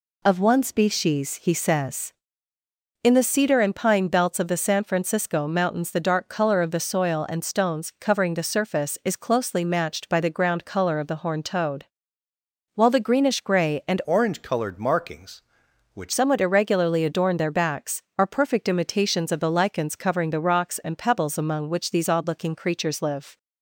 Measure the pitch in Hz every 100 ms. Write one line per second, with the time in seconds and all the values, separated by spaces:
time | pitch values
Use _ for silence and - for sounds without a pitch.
0 | _ _ 202 180 208 262 254 - 214 -
1 | 170 147 139 - - 170 - 151 135 -
2 | - _ _ _ _ _ _ _ _ _
3 | 240 254 247 - 277 262 202 - 226 208
4 | 185 180 175 - 175 175 - 202 208 185
5 | 185 214 - 160 147 170 175 - 170 175
6 | 175 180 - - 220 196 165 165 - 190
7 | 180 156 - 165 - - 185 156 - _
8 | - 202 180 165 165 214 220 156 147 -
9 | 185 - - 240 - 180 175 175 160 -
10 | - 170 165 160 180 175 - 196 180 151
11 | 147 156 170 156 151 185 160 139 - _
12 | _ _ _ _ _ _ _ - 233 254
13 | 214 254 277 233 - 190 160 151 - 185
14 | - 180 233 - - 123 107 92 117 165
15 | - 78 95 - _ _ _ _ _ -
16 | 90 - 269 269 180 196 214 190 170 165
17 | 160 180 185 170 156 151 170 143 - -
18 | _ - 190 - 277 220 - 180 170 208
19 | 202 180 165 160 165 170 202 - 151 -
20 | 190 180 160 156 175 175 175 - 165 165
21 | 240 - 151 156 156 156 151 175 - 175
22 | 165 165 165 160 165 160 180 170 160 147
23 | 151 143 - - _ _